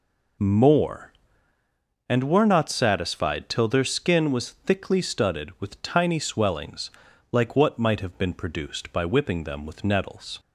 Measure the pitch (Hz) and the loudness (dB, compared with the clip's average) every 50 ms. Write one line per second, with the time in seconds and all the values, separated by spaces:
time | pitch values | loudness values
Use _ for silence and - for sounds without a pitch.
0 | _ _ _ _ _ _ _ _ 104 98 101 107 123 143 156 131 87 76 - - | _ _ _ _ _ _ _ _ 2 2 4 6 6 8 6 6 4 0 -4 -12
1 | - - _ _ _ _ _ _ _ _ _ _ _ _ _ _ _ _ _ _ | -16 -20 _ _ _ _ _ _ _ _ _ _ _ _ _ _ _ _ _ _
2 | _ - 123 127 131 139 165 202 226 214 190 165 147 - - - 131 110 98 85 | _ 0 0 0 2 4 4 4 6 6 4 4 2 0 -2 0 2 2 2 0
3 | 87 - - - - 76 76 73 - _ - - 113 107 127 135 127 - - - | -2 -6 -4 -2 -2 -2 -2 -4 -6 _ -2 -2 0 2 2 0 0 0 -4 -4
4 | _ - 175 165 156 147 131 123 120 - - _ _ - 190 190 - - 190 190 | _ 2 2 2 2 0 -2 -2 -4 -8 -14 _ _ -2 -2 -2 0 -2 -2 -2
5 | 175 - - - 113 95 82 76 78 76 - _ 101 - - _ - - - 175 | -2 -4 -2 -2 0 -2 0 -4 -10 -12 -10 _ -10 -10 -10 _ -14 -2 0 0
6 | 180 175 170 151 - - - 110 107 98 85 76 76 - - - - - - - | 0 0 -2 -2 -4 -6 -2 0 0 0 0 -4 -8 -12 -12 -14 -14 -14 -16 -20
7 | - - _ _ _ _ - 120 120 117 - 131 151 143 - - 113 110 107 98 | -20 -20 _ _ _ _ 0 0 0 2 2 2 2 2 2 0 0 0 0 0
8 | 98 90 - _ 98 90 87 - - 85 76 82 73 - - - - - - 90 | -4 -10 -6 _ -4 -4 -4 -6 -10 -8 -6 -6 -8 -8 -10 -12 -14 -6 -4 -4
9 | 87 87 107 139 143 - 92 85 78 76 71 73 73 78 - - - 101 101 95 | -2 2 0 0 0 0 -6 -6 -6 -8 -10 -10 -10 -14 -12 -4 -2 0 0 0
10 | 90 - - - - - - - _ _ | 0 -4 -14 -18 -16 -16 -16 -16 _ _